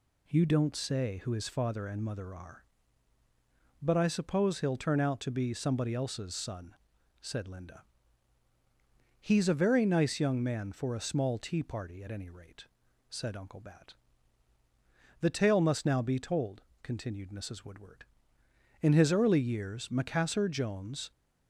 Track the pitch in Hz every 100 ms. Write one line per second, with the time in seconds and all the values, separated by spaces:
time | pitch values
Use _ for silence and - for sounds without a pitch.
0 | _ _ _ 147 170 151 151 - - 135
1 | 123 95 123 117 - - 120 107 101 101
2 | 110 101 92 90 87 82 _ _ _ _
3 | _ _ _ _ _ _ _ _ 143 170
4 | 170 - - 190 196 175 143 131 - 147
5 | 143 135 - 123 123 117 147 127 117 120
6 | 135 - 95 - - 92 87 - _ _
7 | _ _ - 127 92 92 87 - _ _
8 | _ _ _ _ _ _ _ _ _ _
9 | _ _ - 208 185 147 190 254 208 170
10 | 147 - 147 127 123 113 101 - 127 117
11 | - 143 135 113 - 170 139 110 90 90
12 | 98 107 90 87 85 - - _ _ _
13 | _ - 120 98 95 98 104 - - -
14 | _ _ _ _ _ _ _ _ _ _
15 | _ _ 165 - 208 208 160 147 151 131
16 | 120 127 - 175 107 98 _ _ - 113
17 | 123 101 95 101 - 104 101 98 98 -
18 | - _ _ _ _ _ _ _ 156 147
19 | 151 185 233 160 120 113 98 110 - 123
20 | 131 165 165 214 202 135 117 95 98 139
21 | - _ _ _